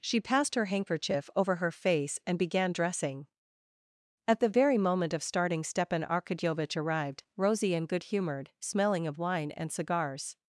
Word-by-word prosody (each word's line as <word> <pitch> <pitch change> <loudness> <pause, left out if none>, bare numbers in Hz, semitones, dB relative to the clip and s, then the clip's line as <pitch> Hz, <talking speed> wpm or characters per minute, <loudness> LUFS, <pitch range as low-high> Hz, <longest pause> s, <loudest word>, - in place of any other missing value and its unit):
She 235 - +2
passed 265 +7 +2
her 230 -3 +2
handkerchief 180 -7 -1
over 190 -1 +3
her 170 -1 0
face 155 -5 0
and 180 0 0
began 185 0 +1
dressing. 160 -5 -2 1.0
At 225 -1 +5
the 240 - +4
very 255 +4 +5
moment 180 -4 +2
of 165 - -2
starting 175 -3 0
Stepan 175 -1 -1
Arkadyevitch 165 -2 -1
arrived, 155 -3 -2
rosy 200 -1 +2
and 165 -1 -1
good 180 0 -2
humored, 155 -10 -3
smelling 200 -4 +1
of 150 0 -5
wine 170 -4 -2
and 160 0 -7
cigars. 160 -5 -3
175 Hz, 160 wpm, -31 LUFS, 160-195 Hz, 1.0 s, At